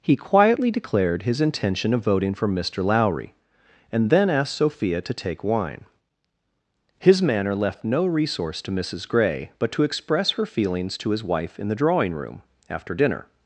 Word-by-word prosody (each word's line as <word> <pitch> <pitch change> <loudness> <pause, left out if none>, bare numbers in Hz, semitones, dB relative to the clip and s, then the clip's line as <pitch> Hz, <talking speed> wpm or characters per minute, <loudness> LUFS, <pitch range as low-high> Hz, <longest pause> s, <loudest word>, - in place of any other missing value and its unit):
He 150 - +4
quietly 225 - +4
declared 95 - -1
his 120 +4 -1
intention 110 -8 0
of 125 -3 0
voting 95 -1 +1
for 110 +2 -2
Mister 95 0 -3
Lowry, 105 -1 +1 0.6
and 115 -1 +1
then 190 +3 +5
asked 140 -2 0
Sophia 150 - 0
to - - -6
take - - -7
wine. 100 -8 -2 1.1
His 185 +1 +6
manner 100 - +1
left 100 -1 -3
no 130 +11 +1
resource 155 - -2
to - - -8
Missus 95 -2 -5
Grey - - 0
but - - -1
to 150 - +1
express 155 +5 +1
her 220 -1 -3
feelings 95 - -3
to 110 - -4
his 110 +1 -2
wife 85 -4 -4
in 100 - -6
the 110 - -1
drawing 155 - +1
room, 75 -3 -10 0.3
after - - -7
dinner. - - 0
110 Hz, 175 wpm, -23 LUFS, 95-155 Hz, 1.1 s, His